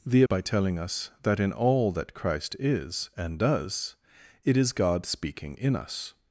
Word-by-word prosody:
THE 130 -1 +6
By 95 -1 +1
telling 95 -5 +1
us 85 +3 -3
that 105 -1 +2
in 100 -1 +2
all 120 -1 +3
that 80 - -5
Christ - - -3
is 135 -10 -1
and 80 -2 -6
does - - 0 0.5
it 135 - +5
is 130 -1 +5
God 90 -6 +1
speaking 75 -2 -5
in 135 +1 +1
us. - - -6
100 Hz, 170 wpm, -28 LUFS, 85-125 Hz, 0.5 s, THE